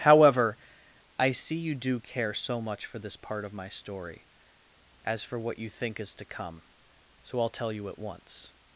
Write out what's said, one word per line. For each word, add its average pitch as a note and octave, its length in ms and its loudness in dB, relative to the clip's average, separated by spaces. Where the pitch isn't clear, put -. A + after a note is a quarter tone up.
However, C#3 560 8
I C3 120 4
see D#3 260 -4
you E3 180 -2
do B2+ 240 0
care A2+ 340 -2
so A#2+ 260 -2
much A2 280 -6
for - 100 -12
this G#2 180 -6
part G#2 300 -8
of G2+ 80 -10
my G2 160 -8
story, F#2 560 -10
as A2+ 180 -2
for B2 160 -6
what A2+ 200 -6
you A2 100 -6
think A2+ 300 -6
is G#2 160 -8
to G2+ 100 -12
come, F2 380 -10
so - 180 -6
I'll A#2 100 2
tell A#2 220 -4
you G#2 160 -6
at - 120 -10
once. - 520 -12